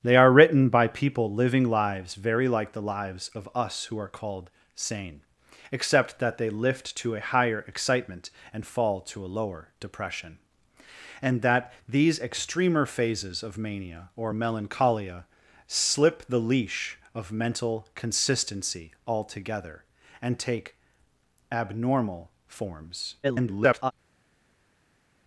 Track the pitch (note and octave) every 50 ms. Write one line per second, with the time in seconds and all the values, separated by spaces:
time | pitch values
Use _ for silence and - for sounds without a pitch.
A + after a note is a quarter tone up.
0 | - A#2+ B2 B2+ C3 C3 B2+ C#3 D3 - D#3+ C#3 C3+ A#2+ G#2+ A#2+ A#2 A2 - -
1 | C#3 C#3+ - B2+ A2+ G#2+ G2+ A2 B2 B2+ B2 C3+ B2+ A#2 A2+ G#2+ G#2 G2+ G2 F#2+
2 | F#2 F#2 - G2 G2 A#2 A2+ A#2+ C3 B2+ A#2+ A2 G#2+ - - A2 G#2 G#2+ G2 G2+
3 | G2+ G2 F#2 F#2 - - - A2 F#2 F#2+ - B2 A#2 G#2 - - - - A#2 G#2+
4 | G#2 F#2+ - - - G#2+ G2 F#2+ F2+ - _ _ _ _ _ - - - A2+ G2+
5 | G2 F2 D2 C#2+ _ _ _ _ _ _ - - - - - B2+ - - - C#3
6 | B2 - - - B2+ A#2 G#2+ - A#2 A2 G#2 G#2+ A#2 C3 C3 C3 - - - -
7 | - A#2+ A2+ G#2 - - - B2+ B2 A#2+ A2 G#2+ - - - - - - B2+ B2
8 | A#2+ - F#2 F2 - - _ - - - - A2 G#2 - - B2 A#2 G#2+ G2 F#2
9 | - - - G#2 G2 F2+ F#2+ A2 A2 G2+ F2+ D#2+ D#2 _ _ _ - G2 - -
10 | G#2 F2+ - - - E2 D#2+ - _ _ _ _ _ _ _ _ - - - -
11 | - - - - - C3 B2+ A#2 G#2+ B2 B2 B2 B2 - - - _ - A2+ C#3
12 | D3+ E3 D#3 - B2 A#2 - - - - - F3 F#3 F3+ E3 D3+ C#3 - - -
13 | A#2+ A2+ A2+ G2+ G2+ F#2+ F2 - - A2 F#2+ G#2+ G#2+ G#2+ G2+ G2 F#2+ F2+ E2 E2
14 | F#2 F#2 _ A#2 A2+ A2 G#2+ A2 A#2 A#2 A2+ A2 G#2 G2 - - C3+ B2 A2+ G#2+
15 | G2+ F#2 F2 F2 - _ _ _ _ _ _ - _ - - - - - - C#3
16 | D3 E3 E3 - - - B2 A#2+ A2+ A2+ C3 C3 A2+ F#2+ - - - - - -
17 | - - _ A2+ G2+ F2+ A2 A2 A#2 A#2+ A#2 - A#2+ A2+ A2+ A2 G#2 _ _ -
18 | - A2+ G#2+ - - - C3+ - - - G#2 G2 F#2 - - F2+ E2 D#2+ - _
19 | _ A#2+ A#2 G#2+ G#2 - - G#2 F#2+ G#2+ A2 G#2 F2 E2 D2+ - _ _ _ _
20 | _ - - - - B2 B2 - - - A#2+ A2+ - - _ _ _ _ _ _
21 | _ _ _ _ _ _ _ _ _ _ A#2+ A#2 A2+ F#2+ G2+ A2+ A#2 B2+ C3+ C3
22 | A#2 G2+ F2+ E2+ F2 - _ _ _ _ - - A2+ F#2+ E2 D2+ D#2 E2 F2 -
23 | - - - _ - C#3 B2 B2 B2+ A2 G2 G2+ A2 C3 A#2+ - - C3 - _
24 | _ _ _ _ _ _ _ _ _ _ _ _ _ _ _ _ _ _ _ _
25 | _ _ _ _ _